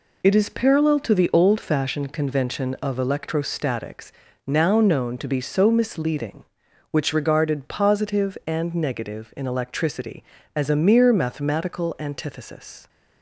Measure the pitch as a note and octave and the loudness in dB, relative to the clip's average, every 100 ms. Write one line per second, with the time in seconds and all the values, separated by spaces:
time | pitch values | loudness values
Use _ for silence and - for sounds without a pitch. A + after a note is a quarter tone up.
0 | _ _ G3 G#3 G#3 - C4 C#4 D4+ D4 | _ _ 2 4 0 0 2 4 4 2
1 | - F#3+ F3+ E3 F#3 G#3 - D3 C3+ D3+ | 2 2 4 4 4 2 0 -2 0 -4
2 | C#3 - C#3 C3+ B2+ - C3 C3 C#3+ B2+ | -6 -4 -2 -2 -2 -4 -4 -4 -4 -2
3 | B2+ C#3+ - D3+ C#3 - C#3 A#2 - - | -2 -2 -2 -4 -4 -4 -4 -4 -8 -14
4 | - _ _ _ - D3+ E3+ A3 G#3+ D3 | -20 _ _ _ -2 0 4 4 4 2
5 | B2 B2 C3 C3 - - G#3 A3+ A3 - | 0 -6 -4 -4 -2 2 4 4 0 -4
6 | D#3 D3+ A2 - - _ _ _ _ D#3 | -4 -4 -6 -12 -20 _ _ _ _ 0
7 | - D#3 D3 D#3 D#3 D3+ - - G3+ G#3 | 0 0 2 2 0 -2 -6 0 2 2
8 | G#3 G#3 G3 F#3+ - D#3+ E3+ E3+ D3 A#2+ | 0 0 -2 -4 -6 -4 -2 -2 -2 -4
9 | A2 G#2+ A2+ - C3 B2+ B2 - D#3+ - | -8 -8 -10 -8 -4 -2 -4 -4 -4 -4
10 | - - _ - _ - C#3 D3 E3+ A#3+ | -10 -12 _ -20 _ -4 0 2 6 6
11 | B3 G#3+ B2 - C#3+ D3+ F3 - E3+ - | 6 4 0 -2 -2 -2 -4 -4 -6 -4
12 | D3 C#3+ D3+ - - - - - _ _ | -8 -6 -10 -10 -16 -18 -18 -20 _ _
13 | _ _ | _ _